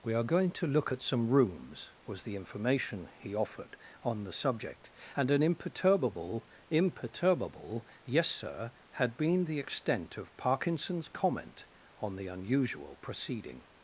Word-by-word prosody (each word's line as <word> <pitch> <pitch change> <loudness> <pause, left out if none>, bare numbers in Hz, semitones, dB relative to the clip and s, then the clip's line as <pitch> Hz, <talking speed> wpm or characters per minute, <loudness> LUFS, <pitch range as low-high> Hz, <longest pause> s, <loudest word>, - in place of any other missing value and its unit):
"We 115 -1 0
are 115 - +3
going 180 +9 +4
to - - -2
look 145 -2 +3
at 130 0 -2
some 120 -3 +2
rooms," 100 - +2
was - - -7
the 100 - -5
information 105 - -1
he - - -9
offered - - -3 0.3
on 115 -3 -1
the 95 -2 -7
subject, 120 - -3 0.2
and 140 -1 +2
an 145 0 +6
imperturbable 150 - +2 0.2
imperturbable 155 - +1 0.2
"Yes, 155 +6 +4
sir" 115 -5 -4 0.3
had 125 -3 +2
been 170 +6 +3
the 155 -3 -2
extent - - -2
of - - -10
Parkinson's 165 +4 0
comment - - -2 0.3
on 100 -3 -4
the 95 -1 -6
unusual 115 +8 -1
proceeding. 65 0 -7
125 Hz, 145 wpm, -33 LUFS, 110-155 Hz, 0.3 s, an